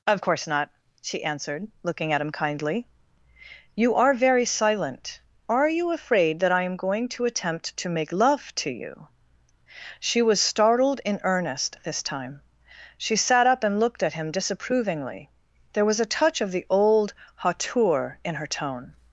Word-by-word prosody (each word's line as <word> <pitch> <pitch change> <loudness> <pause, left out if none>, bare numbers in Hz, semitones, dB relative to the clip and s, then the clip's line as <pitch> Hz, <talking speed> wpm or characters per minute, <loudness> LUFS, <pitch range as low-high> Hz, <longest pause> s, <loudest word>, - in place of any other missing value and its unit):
"Of 210 -3 +3
course 175 -4 -1
not," 145 -1 -1 0.3
she - - -6
answered, 150 +4 -5 0.2
looking 165 -2 -3
at 145 - +2
him 150 +1 -4
kindly. 150 +9 -3 0.9
"You 230 +1 +2
are 265 +4 +6
very 255 0 +4
silent. 215 -1 -1 0.3
Are 265 +7 +3
you 340 +2 -1
afraid 170 - +2
that 185 -1 +3
I 180 0 +3
am 180 0 -4
going 200 +7 -2
to 245 -1 -5
attempt 170 -9 -3
to 180 - -4
make 160 -1 -3
love 265 +9 +2
to - - -4
you?" - - -12 0.9
She 235 - +2
was 220 -4 +4
startled 245 +5 +4
in 205 -1 -2
earnest 180 -7 -1
this 160 -3 -4
time. 140 0 -7 0.5
She 220 - -1
sat 250 +3 +5
up 255 -3 +3
and 205 +1 +1
looked 235 +1 0
at 155 - -1
him 160 -1 -6
disapprovingly. 190 - -3 0.4
There 210 -1 +2
was 215 +1 +2
a 230 -2 0
touch 320 -3 +2
of 205 -4 -2
the 180 - -3
old 210 +1 +4 0.2
hauteur 185 +6 0
in 165 - -5
her 150 0 -6
tone. 135 -4 -6
200 Hz, 165 wpm, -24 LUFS, 160-240 Hz, 0.9 s, are